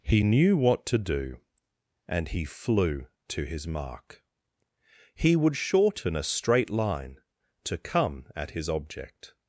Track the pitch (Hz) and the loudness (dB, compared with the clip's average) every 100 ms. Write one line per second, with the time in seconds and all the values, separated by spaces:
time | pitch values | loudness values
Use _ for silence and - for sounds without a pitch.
0 | - 107 104 120 180 185 123 - - 113 | 4 4 6 6 6 4 4 2 0 -2
1 | 90 71 65 64 _ _ _ _ _ _ | 0 -2 -4 -10 _ _ _ _ _ _
2 | - 87 82 87 78 - - 104 87 71 | -4 -4 -2 -4 -6 -8 0 2 2 -2
3 | 64 _ - - 69 78 80 78 67 62 | -10 _ -10 -8 -6 -6 -6 -8 -8 -12
4 | _ - _ _ _ _ _ _ _ _ | _ -20 _ _ _ _ _ _ _ _
5 | _ - 160 170 156 143 - 185 208 - | _ -2 2 4 2 0 0 2 2 0
6 | - 78 - - - 123 117 110 107 76 | -4 -4 -4 -4 0 0 2 -2 -2 -4
7 | 65 67 _ _ _ _ - 87 - 170 | -8 -18 _ _ _ _ -10 -8 -2 0
8 | 117 67 - - 76 82 80 80 73 - | 0 -4 -12 -10 -8 -6 -4 -4 -6 -14
9 | 67 _ - _ | -14 _ -20 _